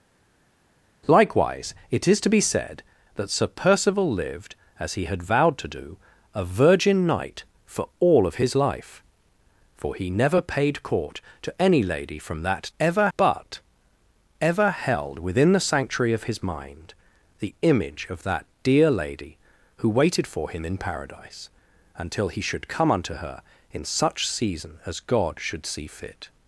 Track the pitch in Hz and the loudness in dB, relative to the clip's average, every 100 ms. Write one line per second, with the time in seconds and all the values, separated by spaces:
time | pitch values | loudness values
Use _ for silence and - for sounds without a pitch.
0 | _ _ _ _ _ _ _ _ _ _ | _ _ _ _ _ _ _ _ _ _
1 | - 165 170 - 64 65 - - - 113 | 4 6 6 2 0 -4 -12 -14 -4 0
2 | 170 208 - 208 - 90 62 - - _ | 2 2 4 4 2 -2 -4 -14 -20 _
3 | _ - 101 - 107 - 185 196 208 196 | _ -10 -6 -2 -4 0 2 4 2 0
4 | 185 95 67 73 - - _ _ 80 - | -2 -2 -4 -8 -14 -20 _ _ -8 -6
5 | 82 85 87 117 165 135 76 67 69 - | -4 -6 2 4 4 2 -10 -12 -14 -18
6 | _ _ _ 104 90 92 147 190 202 196 | _ _ _ -8 -6 4 6 6 4 4
7 | 175 117 67 - - _ _ - - _ | 2 0 -4 -12 -20 _ _ -8 -8 _
8 | 175 143 92 - 127 135 139 67 - - | 6 6 4 2 0 2 0 -2 -12 -20
9 | _ _ _ _ _ _ _ _ 73 - | _ _ _ _ _ _ _ _ -8 -6
10 | 90 95 143 180 170 - 143 143 - 104 | -4 0 2 2 0 -2 -2 -2 -4 -4
11 | 73 - - _ - - 190 160 92 76 | -4 -12 -20 _ -12 0 4 4 2 -4
12 | 73 76 - 80 90 95 - _ 160 180 | -6 -12 -8 -4 -2 -2 -6 _ 0 2
13 | 208 - 180 - - - _ _ _ _ | 0 2 0 0 -8 -20 _ _ _ _
14 | _ _ _ _ 156 175 208 160 - 92 | _ _ _ _ 0 2 0 0 -2 -2
15 | 71 69 87 95 156 190 - 143 117 - | -4 -6 -2 4 6 4 2 0 -2 -2
16 | 120 113 - 110 95 78 69 71 85 - | 0 0 -2 -4 -4 -6 -10 -18 -20 -20
17 | _ _ _ _ 104 _ 165 131 71 78 | _ _ _ _ -10 _ 2 2 0 -8
18 | - 92 95 85 - _ 131 139 160 107 | -12 -8 -4 -4 -6 _ 2 4 4 2
19 | 73 71 73 - _ _ _ _ 117 110 | -4 -8 -14 -18 _ _ _ _ 0 4
20 | 160 - 147 - 76 85 82 95 90 76 | 2 2 -4 -6 -6 -6 -6 -6 -6 -8
21 | 69 - - - - _ _ _ _ - | -12 -16 -20 -20 -20 _ _ _ _ -12
22 | 87 - 95 104 - - - - 160 101 | -8 -4 -4 -4 -6 -8 -10 -2 2 2
23 | - - 78 65 _ _ _ - - - | -2 -10 -10 -12 _ _ _ -12 -8 -2
24 | 160 - - - 110 80 80 82 - 85 | -2 -2 -6 -4 -4 -4 -12 -14 -12 -12
25 | - 120 85 78 - 80 - - 76 - | -2 0 0 -6 -10 -10 -10 -10 -12 -14
26 | - - - _ | -18 -16 -20 _